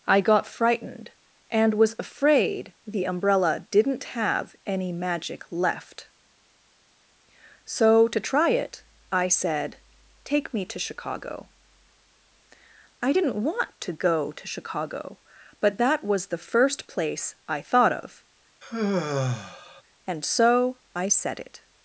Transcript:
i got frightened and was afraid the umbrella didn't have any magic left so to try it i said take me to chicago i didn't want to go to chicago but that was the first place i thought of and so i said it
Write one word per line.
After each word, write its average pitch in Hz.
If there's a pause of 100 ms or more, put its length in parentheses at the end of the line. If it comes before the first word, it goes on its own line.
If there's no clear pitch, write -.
i 196
got 208
frightened - (380)
and 220
was 214
afraid 202 (140)
the 196
umbrella 180
didn't 220
have 196 (100)
any 190
magic 175
left - (1600)
so 226
to 226
try 311
it - (280)
i 185
said 156 (460)
take 285
me 196
to 185
chicago - (1500)
i 262
didn't 285
want 370
to 175
go 160
to -
chicago - (400)
but 202
that 254
was 202
the -
first 269
place 151 (140)
i 147
thought 240
of - (1800)
and 160
so 247 (180)
i 185
said -
it - (220)